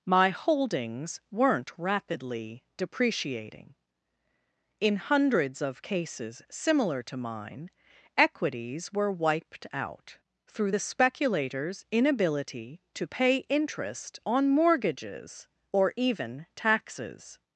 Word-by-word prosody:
My 185 0 +7
holdings 170 - -1
weren't 215 - +2
rapidly 130 - -4
depreciating. 175 - -3 1.0
In 210 0 +3
hundreds 240 - +2
of 135 -2 -4
cases 155 - -5
similar 240 - +1
to 130 - -10
mine 115 - -9 0.5
equities 145 - +2
were 205 0 0
wiped 160 -3 -2
out - - -8 0.3
through 210 -3 -2
the 210 +1 +1
speculators' 195 - 0
inability 165 - +1
to 180 - -4
pay 255 - +3
interest 295 +2 -3
on 275 +1 +3
mortgages 325 +4 +1 0.2
or 195 -1 +4
even 160 - -2
taxes. 220 -1 -1
185 Hz, 95 wpm, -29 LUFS, -, 1.0 s, My